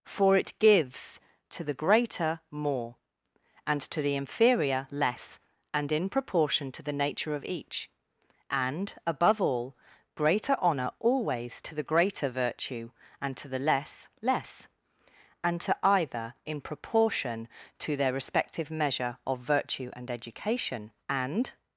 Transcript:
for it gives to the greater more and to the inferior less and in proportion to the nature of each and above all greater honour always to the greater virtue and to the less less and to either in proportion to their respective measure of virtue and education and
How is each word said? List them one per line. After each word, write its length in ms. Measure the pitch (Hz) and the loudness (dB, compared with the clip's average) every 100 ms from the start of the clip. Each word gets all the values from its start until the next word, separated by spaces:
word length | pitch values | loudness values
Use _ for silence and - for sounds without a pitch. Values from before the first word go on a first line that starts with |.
for 340 | - - 196 196 | -12 2 4 6
it 200 | - - | 2 4
gives 600 | 214 202 131 - - - _ _ _ | 6 8 4 -2 -4 -6 _ _ _
to 120 | - | -6
the 100 | 147 | -4
greater 680 | 139 156 220 233 - 160 160 _ | -2 4 4 4 -2 -2 -2 _
more 440 | 147 147 131 117 - _ _ _ _ _ _ - | -4 -2 -2 -4 -10 _ _ _ _ _ _ -2
and 140 | 147 | -2
to 200 | - 165 | -2 -2
the 140 | 143 | 0
inferior 720 | 139 139 - 233 233 143 131 135 | -2 -4 2 4 4 2 0 -4
less 500 | 143 135 120 - - _ _ _ | 0 0 0 -12 -14 _ _ _
and 180 | 147 143 | -4 0
in 180 | 156 190 | 0 0
proportion 640 | 269 - 180 151 - 135 | -4 0 0 2 0 -4
to 100 | - | -8
the 120 | 143 | -6
nature 420 | 143 143 - 156 147 | 0 0 -2 -4 -4
of 80 | |
each 460 | - 175 - - - _ _ _ _ _ _ | -4 -8 -6 -10 -10 _ _ _ _ _ _
and 460 | 139 127 156 196 - - | -2 -2 -2 -6 -4 -4
above 360 | 156 175 214 | 4 4 4
all 340 | 175 123 123 - _ - _ - | 2 0 -4 -12 _ -20 _ 0
greater 400 | 151 208 - 269 | 2 2 2 2
honour 360 | 170 143 127 _ | 2 2 -2 _
always 600 | 233 262 180 120 120 - | 2 2 0 -4 -4 -8
to 140 | - 151 | -6 -6
the 80 | |
greater 460 | 139 160 190 - 139 | 2 4 4 2 -2
virtue 640 | 123 123 - - 120 117 _ - _ | 0 -2 -2 -6 -6 -8 _ -20 _
and 140 | 139 131 | -6 -6
to 100 | 135 | -6
the 120 | 131 | -2
less 480 | 143 139 143 - - _ | 2 2 0 -8 -10 _
less 460 | 226 226 - - - _ _ _ _ _ _ _ | -2 -2 -4 -12 -14 _ _ _ _ _ _ _
and 160 | 175 170 | -2 0
to 140 | - 180 | 0 2
either 500 | 196 196 165 117 113 - - | 4 4 2 -4 -6 -10 -8
in 160 | 151 | -8
proportion 880 | - 151 - 226 226 - 123 113 226 - - _ | -6 -10 0 4 4 2 -4 -6 -8 -14 -20 _
to 180 | - 139 | -4 0
their 180 | 135 | 0
respective 580 | 131 - 175 - - 151 | 2 0 0 -2 -6 -6
measure 460 | 156 147 - 123 123 - | -2 -2 0 -4 -6 -6
of 120 | 127 | -6
virtue 520 | 123 147 - - 123 | 2 0 2 -6 -6
and 160 | - 123 | -8 -8
education 840 | 120 120 - 208 - - 120 107 _ - | -8 -8 -6 -4 -2 -2 -6 -10 _ -4
and 420 | 139 127 175 262 - _ | -2 0 -2 -2 -6 _